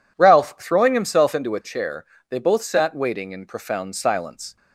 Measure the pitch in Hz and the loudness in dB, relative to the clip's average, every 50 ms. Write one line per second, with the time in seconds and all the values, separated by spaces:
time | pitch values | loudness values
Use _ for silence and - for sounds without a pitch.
0 | _ _ _ - 175 190 175 147 - - - _ - - 170 190 233 262 262 233 | _ _ _ 4 8 8 8 8 6 0 -14 _ -6 -2 0 2 2 2 0 0
1 | 196 - - 165 151 139 - 147 135 120 107 98 _ - - - 101 80 73 80 | -4 0 2 2 2 2 0 -4 -4 -4 -6 -6 _ -8 -8 -6 -6 -6 -8 -10
2 | - _ _ _ _ _ 127 127 120 165 208 220 - - - 165 156 160 - 143 | -16 _ _ _ _ _ -8 -2 0 0 0 0 -2 -2 0 0 0 0 -2 -4
3 | 135 127 110 101 95 95 95 92 95 _ - 110 - - 110 98 92 95 95 - | -4 -4 -4 -6 -8 -10 -12 -14 -14 _ -14 -14 -8 -6 -6 -6 -6 -8 -12 -4
4 | - 123 107 92 85 78 64 - - - _ _ _ _ | -2 -2 -2 -2 -6 -8 -14 -16 -20 -20 _ _ _ _